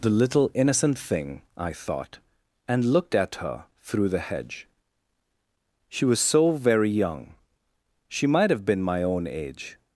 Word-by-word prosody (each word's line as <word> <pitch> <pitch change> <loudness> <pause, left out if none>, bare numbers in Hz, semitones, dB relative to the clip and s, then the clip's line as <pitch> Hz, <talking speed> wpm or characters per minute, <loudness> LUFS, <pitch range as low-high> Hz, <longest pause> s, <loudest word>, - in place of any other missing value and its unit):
The 115 - +1
little 125 +6 +3
innocent 135 +1 +3
thing," 70 - -5
I 85 -1 -6
thought, - - -8 0.5
and 120 0 +1
looked 175 +4 +1
at 95 - +1
her - - -8 0.2
through 100 -2 -1
the 95 -1 -1
hedge. - - -9 1.2
She - - -2
was 120 -4 +3
so 155 +8 +5
very 115 -7 +3
young; 100 -6 -3 0.7
she - - -2
might 165 +9 +4
have 100 - 0
been 100 -2 +1
my 90 -1 -1
own 90 -1 -2
age. 75 -5 -10
110 Hz, 150 wpm, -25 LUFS, 90-135 Hz, 1.2 s, so